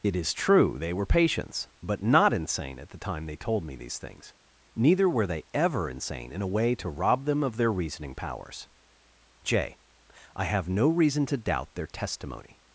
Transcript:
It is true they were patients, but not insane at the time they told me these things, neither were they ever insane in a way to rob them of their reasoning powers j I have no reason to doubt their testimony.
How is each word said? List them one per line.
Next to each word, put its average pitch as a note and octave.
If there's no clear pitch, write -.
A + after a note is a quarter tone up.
It F#2+
is E2
true B2
they E2
were G3
patients, -
but G2+
not D#3
insane D#2
at C#2
the -
time D#2+
they D#2
told G#2+
me D2
these A#1+
things, -
neither F3
were A#2+
they D#2+
ever C3+
insane B1+
in F2
a G2
way A2+
to -
rob G2+
them D3
of A#2+
their A#2
reasoning D2+
powers -
j F2+
I F#2+
have F2
no G2+
reason D3+
to C#3
doubt D2+
their E2
testimony. -